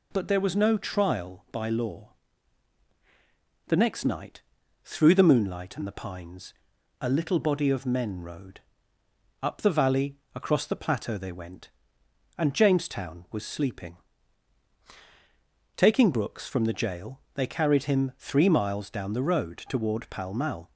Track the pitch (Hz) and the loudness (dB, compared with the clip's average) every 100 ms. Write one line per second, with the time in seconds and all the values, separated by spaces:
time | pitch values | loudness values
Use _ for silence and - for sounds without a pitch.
0 | _ 196 180 196 190 196 214 214 - - | _ -6 0 0 2 2 2 2 0 0
1 | 196 104 90 92 _ 117 110 113 117 87 | 0 0 -4 -14 _ -6 -2 -2 -2 -6
2 | 107 _ _ _ _ _ _ _ _ _ | -16 _ _ _ _ _ _ _ _ _
3 | _ _ _ _ _ _ - 165 233 - | _ _ _ _ _ _ -2 2 2 0
4 | 135 82 98 - _ _ _ _ - - | -2 -2 -10 -20 _ _ _ _ -16 4
5 | 156 180 185 127 98 90 90 - - - | 6 8 8 6 2 -6 -10 -8 -8 -8
6 | 107 92 85 90 - _ _ _ _ _ | -10 -10 -12 -14 -16 _ _ _ _ _
7 | 127 139 165 175 156 143 143 135 131 127 | -2 -2 0 0 0 0 0 0 0 -2
8 | 117 92 85 85 95 - _ _ _ _ | -2 -6 -10 -12 -16 -20 _ _ _ _
9 | _ _ _ _ 143 - 208 151 131 135 | _ _ _ _ -8 0 0 4 2 2
10 | 139 139 _ - - 151 - - - 131 | -2 -8 _ -12 -2 -2 0 -4 -2 -2
11 | - 104 95 90 87 90 - _ _ _ | -2 -6 -6 -8 -12 -14 -18 _ _ _
12 | _ _ _ - 156 143 214 185 - - | _ _ _ -4 -2 4 4 4 0 -6
13 | 87 85 - 110 - - 139 - 85 87 | -8 -12 -10 -8 -8 -4 -4 -4 -14 -16
14 | _ _ _ _ _ _ _ _ - - | _ _ _ _ _ _ _ _ -20 -20
15 | - _ _ _ _ _ _ - 202 220 | -20 _ _ _ _ _ _ 4 4 6
16 | 220 123 101 - - 120 113 107 107 87 | 4 2 -4 -8 -4 0 0 0 -4 -4
17 | 104 131 _ - 127 - 151 147 143 135 | -10 -14 _ -6 -4 0 2 4 2 0
18 | 135 - - 139 190 147 101 101 98 107 | 0 -6 -2 4 6 4 2 -4 -6 -6
19 | 98 110 143 170 85 85 - 120 110 110 | -4 -2 0 -2 -2 -10 -6 -2 -2 -4
20 | - - 92 104 147 90 85 | -6 -8 -6 -4 -4 -6 -10